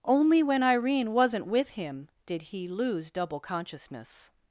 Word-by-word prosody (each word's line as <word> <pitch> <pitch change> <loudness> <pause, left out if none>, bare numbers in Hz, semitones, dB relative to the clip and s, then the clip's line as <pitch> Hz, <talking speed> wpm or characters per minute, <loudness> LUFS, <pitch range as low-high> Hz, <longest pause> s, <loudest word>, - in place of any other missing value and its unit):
Only 305 +6 +5
when 275 -3 +2
Irene 255 -1 +2
wasn't 240 -6 +3
with 250 +8 0
him 145 - -10 0.2
did 170 -2 -6
he 180 +3 -10
lose 180 -5 -4
double 175 -5 -5
consciousness. 155 -9 -10
200 Hz, 145 wpm, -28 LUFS, 165-255 Hz, 0.2 s, Only